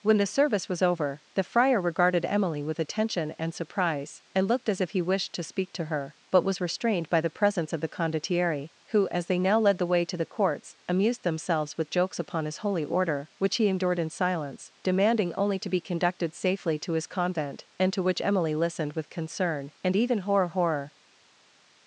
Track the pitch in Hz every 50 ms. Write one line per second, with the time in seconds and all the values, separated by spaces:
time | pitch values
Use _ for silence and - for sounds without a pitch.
0 | - 208 220 202 202 190 - - 294 285 226 190 - - 180 170 190 180 180 160
1 | 156 143 139 - _ _ _ 196 185 - - 233 254 269 262 202 175 175 165 -
2 | 180 180 180 175 170 - 196 208 202 175 156 147 143 151 156 - 160 - - -
3 | 220 220 - 180 156 151 - - 160 165 - - 165 _ - 208 185 170 156 143
4 | 139 - - - _ _ _ 190 196 190 233 254 _ 226 196 185 190 - - 190
5 | 170 175 190 196 - - - - 165 - - - 185 - - - 165 151 165 147
6 | 139 147 - _ _ _ - 185 - 190 190 - 185 170 - - - 226 214 175
7 | 165 - 180 165 151 165 _ - 208 202 - 185 160 - - 147 160 156 - -
8 | 170 165 156 156 - - 180 175 180 175 156 143 135 - _ _ _ - - 208
9 | 190 - - 175 170 - 185 180 180 185 208 226 220 202 196 175 180 170 180 175
10 | 175 - - 165 165 - - - 208 175 143 - - - - _ _ - 180 185
11 | 196 226 247 - - 175 160 156 - - 170 156 151 - - - 156 _ - 180
12 | 180 185 - - 160 - - 165 151 151 147 - - 208 202 175 151 - - 180
13 | 185 170 151 139 147 _ _ _ 190 196 - - 220 202 190 180 185 180 180 175
14 | 165 160 - - 190 185 180 165 147 139 135 - - - _ _ - 185 185 185
15 | 196 220 233 220 185 175 - - 202 208 196 185 - 175 175 180 _ - 180 165
16 | 175 175 - _ 175 160 - - - 185 190 190 - 175 156 147 - - 165 160
17 | 156 - - 185 175 180 175 165 147 139 139 - - _ _ - 190 190 - 202
18 | 175 185 180 - - - 202 190 165 156 151 151 165 170 - - 156 147 143 160
19 | 151 _ - 175 160 156 - - 185 170 156 143 139 143 _ _ - 185 180 202
20 | 240 240 240 208 180 202 202 202 185 170 160 190 175 170 156 143 139 143 _ _
21 | _ _ _ _ _ _ _ _ _ _ _ _ _ _ _ _ _